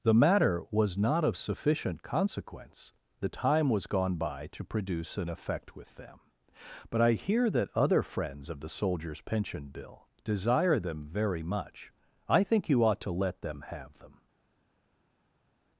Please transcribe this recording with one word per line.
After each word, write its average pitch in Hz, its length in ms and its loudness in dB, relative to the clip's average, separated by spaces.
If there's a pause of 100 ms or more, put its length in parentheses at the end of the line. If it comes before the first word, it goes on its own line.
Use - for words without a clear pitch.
"The 110 100 6
matter 123 580 4
was 104 260 2
not 131 260 2
of 120 140 0
sufficient 101 640 -2
consequence. - 920 -6 (280)
The 95 100 -2
time 147 400 2
was 104 160 2
gone 92 300 0
by 76 320 -4
to - 160 -12
produce 92 540 -4
an 87 120 -2
effect - 460 -6
with - 200 -18
them." - 240 -16 (680)
"But 113 120 2
I 117 120 6
hear 220 380 2
that 120 240 0
other 156 260 4
friends 73 480 -4
of 76 120 -6
the - 80 -6
Soldiers' 82 520 -2
Pension 92 460 -4
Bill 78 400 -14 (160)
desire 120 560 2
them 80 280 -4
very 90 360 -2
much. 90 480 -6 (360)
I 151 160 4
think 214 260 0
you 120 140 6
ought 110 180 4
to 98 100 -4
let 92 300 -2
them 76 260 -8
have 71 320 -12
them." - 220 -20 (1600)